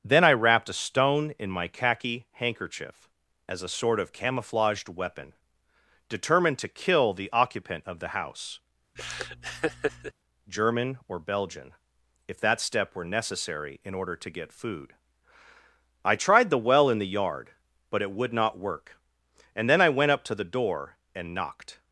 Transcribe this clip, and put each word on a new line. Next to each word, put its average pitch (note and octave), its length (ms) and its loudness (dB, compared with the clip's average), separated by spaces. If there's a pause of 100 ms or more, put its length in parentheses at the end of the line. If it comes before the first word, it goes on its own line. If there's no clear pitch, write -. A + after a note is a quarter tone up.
Then D3 200 6
I D#3 100 8
wrapped A2+ 340 4
a F#2+ 60 -8
stone C#3+ 640 0
in G2 140 -6
my F2 160 -4
khaki A#2+ 640 -4
handkerchief - 760 -8 (400)
as F2+ 140 -8
a F2+ 80 -8
sort A2+ 300 0
of F2+ 140 -4
camouflaged A2 760 -2
weapon, E2+ 440 -10 (760)
determined D#3+ 500 2
to - 80 -8
kill C#3+ 460 2
the G2 180 -8
occupant G#2+ 540 0
of F2 140 -10
the F2 100 -8
house, - 500 -8 (1900)
German A#2 500 0 (100)
or F2+ 120 -6
Belgian, E2+ 540 -4 (520)
if - 140 -12
that A2 200 2
step - 360 -2
were F2 80 -8
necessary E2+ 800 -6
in F#2+ 100 -10
order F#2 220 -6
to - 140 -14
get D#2+ 220 -12
food. E2+ 420 -10 (1080)
I G#2 120 4
tried A3 340 4
the C#3+ 80 2
well C3 320 6
in A2 80 2
the G2+ 80 -2
yard, F2+ 460 -4 (380)
but G#2 120 -2
it G2 80 -4
would A#2 240 -4
not A2 240 0
work, F2+ 400 -10 (560)
and A2+ 160 -2
then E3 100 6
I E3+ 100 6
went C#3+ 220 2
up C#3 120 0
to A#2 100 -4
the G2+ 100 -4
door F2 520 -4 (180)
and F2 200 -10
knocked. - 440 -10 (140)